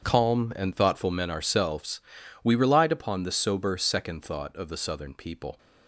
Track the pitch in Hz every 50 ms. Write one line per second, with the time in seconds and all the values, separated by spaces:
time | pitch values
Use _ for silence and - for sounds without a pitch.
0 | - - - 120 117 117 117 120 117 113 - - 95 95 92 - 101 95 92 -
1 | - 92 87 90 90 87 85 80 - - - 110 95 80 78 76 - - - -
2 | _ - - - - - - - _ 117 117 120 131 131 147 156 160 156 - -
3 | - 113 101 92 90 90 - - - 107 98 95 98 98 92 87 - - - 92
4 | - - 82 78 - - 82 73 71 - - 90 92 78 82 78 - - 80 71
5 | 76 69 69 - - 85 82 _ - 67 - _ _ _ _ _ _